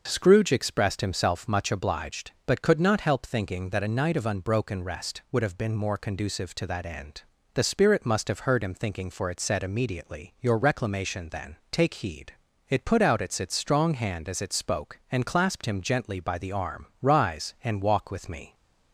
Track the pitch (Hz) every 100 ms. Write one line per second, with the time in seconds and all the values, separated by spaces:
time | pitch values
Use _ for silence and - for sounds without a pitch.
0 | - - 180 208 196 127 - - 101 -
1 | 98 - 101 87 - 101 - 95 98 78
2 | 76 - - _ - 123 - 156 185 208
3 | 160 135 - 117 92 90 92 104 104 117
4 | 156 165 110 101 90 110 - 98 90 82
5 | - - _ 127 110 87 110 110 104 101
6 | - 98 104 - 90 - 87 90 85 71
7 | 71 - _ _ _ - - - 202 202
8 | 120 107 - 104 - 123 101 90 110 98
9 | 92 - 92 87 - 98 92 107 123 92
10 | - 127 - _ 120 113 135 - 110 98
11 | 92 92 82 78 64 78 _ - 165 -
12 | 101 78 - - _ _ _ 131 - 226
13 | 185 110 92 - 95 - - 147 165 135
14 | 107 87 78 90 98 - - 80 73 -
15 | _ 127 123 175 185 - - 98 - 127
16 | 107 95 87 87 95 98 87 80 78 _
17 | 127 151 104 78 - - 120 104 101 101
18 | - 92 - 80 - _ _ _ _